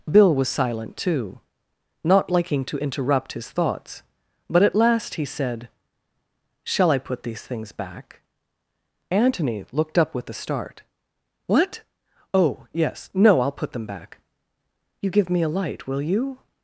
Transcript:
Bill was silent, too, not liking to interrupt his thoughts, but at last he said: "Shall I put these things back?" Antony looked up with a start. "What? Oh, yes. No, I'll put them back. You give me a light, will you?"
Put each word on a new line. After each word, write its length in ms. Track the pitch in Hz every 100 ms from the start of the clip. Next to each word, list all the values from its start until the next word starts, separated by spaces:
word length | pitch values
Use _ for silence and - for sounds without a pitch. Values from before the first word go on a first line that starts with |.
| -
Bill 240 | 185 196
was 160 | 135 131
silent, 480 | - 123 113 113 -
too, 420 | 185 156 104 131 _ _ _ _ _ _
not 260 | 160 190 -
liking 360 | 175 170 143
to 120 | 131 139
interrupt 580 | 147 131 127 135 -
his 160 | 120 -
thoughts, 540 | - 156 101 - - _ _ _ _ _
but 140 | 175
at 120 | 196 214
last 400 | 233 226 - -
he 100 | 147
said: 440 | - 131 117 120 _ _ _ _ _ _ _ _ _
"Shall 280 | - - 175
I 60 | 135
put 260 | - 127
these 180 | 120 107
things 300 | - 117 107
back?" 500 | - 92 92 - - _ _ _ _ _ _ _ _ _
Antony 540 | 190 254 - 143 107 -
looked 260 | 139 160 -
up 160 | 151
with 160 | - -
a 40 |
start. 500 | 110 - 135 95 - _ _ _ _ _ _ -
"What? 340 | 226 370 - _ _ _ _ _
Oh, 340 | 190 160 107 -
yes. 380 | 165 151 - -
No, 280 | 190 214 151
I'll 100 | 127
put 200 | - 147
them 140 | 120 107
back. 340 | 98 85 - _ _ _ _ _ _ _ _
You 80 | 196
give 200 | 202 175
me 120 | 175
a 80 | 160
light, 380 | 175 165 92 -
will 140 | 135
you?" 380 | 151 202 269 254 _ _